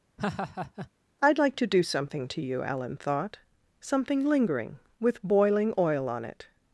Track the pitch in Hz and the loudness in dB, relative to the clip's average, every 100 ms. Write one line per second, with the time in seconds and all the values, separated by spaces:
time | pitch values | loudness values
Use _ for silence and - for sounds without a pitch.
0 | _ - 202 - 185 - 156 - 160 _ | _ -6 -6 -6 -8 -8 -12 -12 -16 _
1 | _ _ 277 311 285 - 233 185 170 143 | _ _ 4 4 2 0 2 2 2 -2
2 | 143 151 127 - 135 127 - 135 123 127 | -4 -6 -6 -6 -4 -4 -2 -4 -6 -6
3 | - 143 196 - _ _ _ _ - 269 | -2 -2 -2 -10 _ _ _ _ -2 -2
4 | 254 277 277 294 220 131 110 - _ _ | 0 0 2 2 2 0 -4 -14 _ _
5 | 233 - 180 202 202 208 214 202 170 143 | -2 -2 2 4 4 4 0 2 2 0
6 | 131 120 113 - - _ _ | -2 -6 -8 -14 -20 _ _